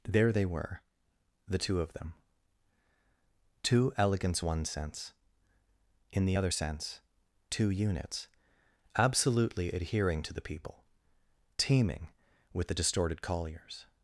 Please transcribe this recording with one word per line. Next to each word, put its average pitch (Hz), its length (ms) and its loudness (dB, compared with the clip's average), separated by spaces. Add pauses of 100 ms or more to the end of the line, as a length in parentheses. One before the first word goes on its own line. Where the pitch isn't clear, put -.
There 107 280 4
they 104 140 4
were, 87 360 -6 (640)
the 92 100 0
two 90 220 0
of 80 140 -2
them: 82 220 -10 (1500)
two 123 340 4
elegants 98 460 2
one 80 240 0
sense: - 480 -8 (960)
in 98 140 0
the 95 140 2
other 95 140 2
sense, 78 520 -4 (500)
two 104 200 0
units, 98 580 -2 (680)
absolutely 117 760 2
adhering 87 520 0
to - 100 -10
the 78 80 -6
people, - 440 -12 (720)
teeming 110 520 2 (440)
with 90 160 -2
the 90 60 -2
distorted 85 480 0
colliers. 82 640 -8 (160)